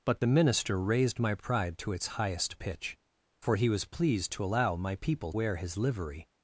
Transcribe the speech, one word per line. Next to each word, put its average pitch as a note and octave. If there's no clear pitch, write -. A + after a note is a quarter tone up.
But B2
the A#2+
minister B2
raised A#2
my A2
pride G2
to -
its -
highest G2
pitch, -
for A#2
he A2+
was G#2
pleased C3
to -
allow G2+
my F#2+
people F#2+
wear G#2+
his E2+
livery. F#2+